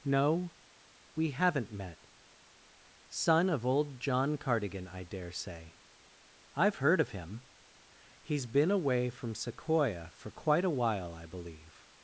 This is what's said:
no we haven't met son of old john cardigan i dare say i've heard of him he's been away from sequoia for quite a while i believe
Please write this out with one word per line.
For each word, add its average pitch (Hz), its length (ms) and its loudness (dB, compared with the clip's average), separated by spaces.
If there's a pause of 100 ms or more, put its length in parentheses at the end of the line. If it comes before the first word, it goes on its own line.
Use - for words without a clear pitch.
no 147 500 2 (640)
we 156 160 0
haven't 147 400 2
met 95 360 -8 (1000)
son 170 400 2
of 123 160 0
old 135 340 2
john 139 380 0
cardigan 98 500 -2
i 92 160 -8
dare 90 280 -6
say 82 440 -12 (800)
i've 190 200 2
heard 160 260 4
of 120 80 2
him 95 340 -10 (800)
he's 143 240 -4
been 139 260 4
away 127 380 2
from 113 260 -6
sequoia 117 760 0
for - 180 -12
quite 156 340 0
a 185 60 2
while 107 440 0
i 82 120 -12
believe 82 640 -12 (140)